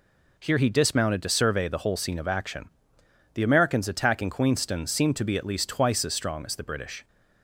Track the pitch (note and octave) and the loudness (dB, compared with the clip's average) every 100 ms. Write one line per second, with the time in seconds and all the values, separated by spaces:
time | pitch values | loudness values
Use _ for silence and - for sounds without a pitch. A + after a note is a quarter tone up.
0 | _ _ _ _ - D#3 B2+ D3+ D3+ B2+ | _ _ _ _ 0 2 4 4 2 4
1 | A2 G2+ - - A2+ G2 F2+ E2+ G#2+ F#2 | 2 2 0 2 4 4 0 0 -2 -2
2 | - E2+ D#2+ F#2+ - C2 G#1 _ _ _ | -4 -4 -2 -4 -4 -12 -14 _ _ _
3 | _ _ _ - A2 D3+ E3+ B2 G2+ F#2 | _ _ _ -2 4 4 4 0 -2 0
4 | B2 A2+ G2 - C3 B2 - F2 D2+ - | 0 0 -4 0 0 0 -2 -4 -4 0
5 | D3+ C#3 G#2+ F#2+ G2+ G2 - - B2 A2+ | 0 0 -2 -2 -2 -4 -4 0 0 2
6 | E2+ - F#2+ D#2 C#2 - D#2+ D2+ B1+ - | -2 -4 -4 -6 -8 -10 -6 -8 -8 -12
7 | - _ _ _ | -16 _ _ _